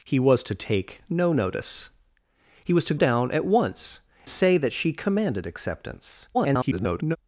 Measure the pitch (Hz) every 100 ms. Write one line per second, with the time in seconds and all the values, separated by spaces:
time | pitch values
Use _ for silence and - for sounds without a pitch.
0 | - 135 131 123 - 98 - 104 - -
1 | - 170 175 147 95 - - - - _
2 | _ _ _ _ _ _ - 175 - 147
3 | 143 120 123 156 165 226 131 - - -
4 | _ _ - - 185 180 131 - 165 -
5 | 196 196 208 98 85 - - 82 - -
6 | - - - 247 143 131 127 180 98 87
7 | 156 165